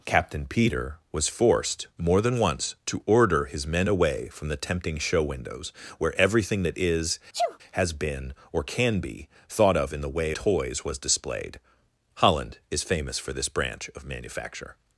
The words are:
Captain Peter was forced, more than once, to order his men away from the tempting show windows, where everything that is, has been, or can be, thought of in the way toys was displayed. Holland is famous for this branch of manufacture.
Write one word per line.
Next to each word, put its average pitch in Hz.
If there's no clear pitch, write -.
Captain 80
Peter 69
was -
forced, -
more 87
than 123
once, 82
to -
order 101
his 73
men 85
away 78
from -
the 76
tempting 85
show 80
windows, 69
where 78
everything 101
that 82
is, 82
has 92
been, 69
or 80
can 113
be, 58
thought 98
of 71
in 73
the 71
way 78
toys 73
was -
displayed. 50
Holland 73
is 76
famous 71
for -
this 64
branch 65
of 67
manufacture. -